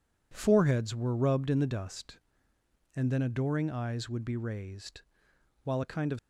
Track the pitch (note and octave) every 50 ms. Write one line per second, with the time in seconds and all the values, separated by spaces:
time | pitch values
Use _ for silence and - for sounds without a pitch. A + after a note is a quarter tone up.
0 | _ _ _ _ _ _ - - - G#3 G#3 G#3+ F3 C#3+ B2+ A#2+ A2+ G#2+ A2+ A#2
1 | A#2+ B2 A#2+ A#2 C3 C#3 C3+ C3+ C3+ C#3 C#3+ C#3 C#3+ C3 A#2+ G#2 F#2+ F#2+ - -
2 | - - - - _ _ _ _ _ _ _ _ _ _ _ _ _ _ _ C3+
3 | C3 B2+ C3+ C3 C3+ B2+ A#2 C3 C3 C#3+ D3 D3+ D#3 D#3 C3+ B2 A#2+ A#2 A#2 A#2+
4 | A2+ A#2 A#2 A#2 A2+ A#2+ A#2+ A#2 A2+ A#2 G#2+ G#2 G2 F#2+ F#2+ G2+ - - _ -
5 | _ _ _ _ _ _ _ _ _ _ _ _ _ C#3 C3 C3 C3 - - D#3
6 | D3+ D3 C#3 B2 _